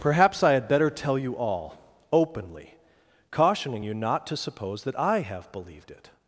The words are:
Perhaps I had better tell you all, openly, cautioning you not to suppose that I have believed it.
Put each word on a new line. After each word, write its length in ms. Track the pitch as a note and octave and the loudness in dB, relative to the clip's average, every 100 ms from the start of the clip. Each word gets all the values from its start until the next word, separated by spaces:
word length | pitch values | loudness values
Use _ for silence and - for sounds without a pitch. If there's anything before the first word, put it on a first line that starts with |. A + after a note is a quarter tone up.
Perhaps 400 | D3 D#3 G3 - | 2 6 4 6
I 120 | E3+ | 4
had 140 | C3+ A2 | 4 4
better 220 | C#3+ D#3 | 2 2
tell 260 | D3+ D3+ | 0 -2
you 220 | C3+ C3 A#2+ | -2 -2 -4
all, 400 | A2+ F2+ D#2 - - _ _ | -2 -2 -6 -16 -20 _ _
openly, 640 | D#3+ D#3+ A2 E2+ D#2+ - - _ _ _ _ _ | 2 2 -2 -10 -16 -18 -20 _ _ _ _ _
cautioning 540 | - E3 G#3 C#3+ A2+ | 2 2 2 -4 -6
you 120 | G#2 | -6
not 320 | A2 A2+ D3 - | -4 -2 -4 -4
to 80 | D3+ | -8
suppose 460 | - - G2 G#2 | -8 -8 -8 -6
that 140 | C3+ C3 | -8 -4
I 220 | E3 A3 | -2 -2
have 280 | A#2 F#2+ - | -4 -10 -12
believed 400 | F#2+ F2 D#2 - | -14 -14 -18 -20
it. 200 | C#2 - _ | -20 -20 _